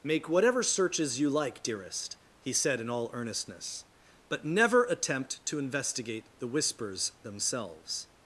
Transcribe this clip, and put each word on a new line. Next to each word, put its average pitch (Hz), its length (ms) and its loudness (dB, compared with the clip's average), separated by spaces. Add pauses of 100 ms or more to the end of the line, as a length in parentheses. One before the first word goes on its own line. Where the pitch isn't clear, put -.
"Make 156 240 0
whatever 220 360 4
searches 170 560 2
you 147 100 4
like, 139 320 0
dearest," 98 560 -6 (220)
he 131 140 -6
said 127 280 2
in 113 80 -4
all 120 240 -2
earnestness, 113 720 -6 (440)
"but - 140 -4
never 226 420 6
attempt 151 600 -2
to 151 140 -2
investigate 123 800 -4
the 127 80 -6
Whispers 117 640 -2 (100)
themselves." 104 880 -6 (180)